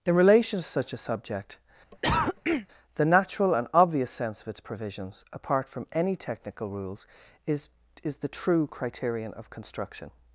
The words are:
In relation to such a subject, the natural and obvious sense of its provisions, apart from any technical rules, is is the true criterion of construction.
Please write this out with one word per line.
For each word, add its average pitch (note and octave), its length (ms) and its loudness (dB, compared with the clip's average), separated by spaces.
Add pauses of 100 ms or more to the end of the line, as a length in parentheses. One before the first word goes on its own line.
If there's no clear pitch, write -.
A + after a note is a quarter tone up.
In F3 120 4
relation G3+ 420 8
to F3 60 -4
such - 300 -2
a A#2+ 40 -6
subject, - 640 -6 (1300)
the D#3 100 2
natural F#3 500 2
and A#2+ 200 0
obvious D#3+ 360 4
sense A2 320 -4
of - 60 -10
its A2 120 -8
provisions, G2+ 720 -10
apart - 360 -2
from - 240 -10
any F3+ 220 0
technical G#2+ 560 -8
rules, G2 380 -8 (360)
is D3 260 -4 (340)
is D3 140 -6
the C#3+ 100 -6
true E3 400 2
criterion A#2 680 -4
of - 160 -14
construction. - 600 -8 (220)